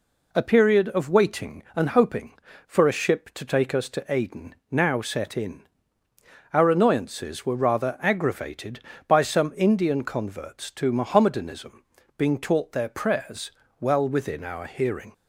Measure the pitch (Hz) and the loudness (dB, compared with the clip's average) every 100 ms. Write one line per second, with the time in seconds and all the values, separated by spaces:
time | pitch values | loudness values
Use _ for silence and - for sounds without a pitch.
0 | _ _ _ - - 233 214 208 196 190 | _ _ _ -4 4 6 6 4 2 -2
1 | 139 196 202 - - 73 - - 160 247 | 2 2 2 -2 -12 -14 -10 -2 2 4
2 | 233 107 - _ _ - _ - 151 - | 2 0 -10 _ _ -20 _ 2 2 2
3 | - 160 - - 127 135 131 135 - - | 0 0 -2 -14 -2 0 0 -2 -4 -10
4 | - 139 113 - 85 - _ 135 170 123 | -4 -4 -4 -8 -16 -20 _ 0 0 -2
5 | - 120 104 - 101 67 _ _ _ _ | -4 -6 -4 -6 -8 -10 _ _ _ _
6 | _ _ _ - _ 151 165 165 226 135 | _ _ _ -20 _ 2 4 4 4 2
7 | - - 82 80 - 123 127 117 127 - | -2 -10 -10 -6 -4 0 0 2 -2 -2
8 | 180 202 151 - 73 73 107 131 - - | -2 0 -2 -4 -10 -12 -14 -14 -18 -20
9 | - 156 143 170 151 - 190 214 170 139 | 2 2 4 0 0 2 2 4 2 0
10 | 127 127 104 98 - - - - 135 123 | -2 -6 -6 -10 -14 -14 -16 -4 -2 0
11 | 120 202 151 - 85 - - - _ _ | 2 4 4 0 -8 -12 -16 -20 _ _
12 | _ - 147 139 - 160 - 131 117 - | _ -2 -2 -2 0 -2 0 -6 -6 -4
13 | 220 190 - - - _ _ _ 123 143 | -2 -2 -4 -14 -14 _ _ _ 0 0
14 | 139 139 113 76 87 85 87 - 127 92 | 2 -2 -4 -8 -8 -10 -12 -2 -2 -2
15 | - _ | -10 _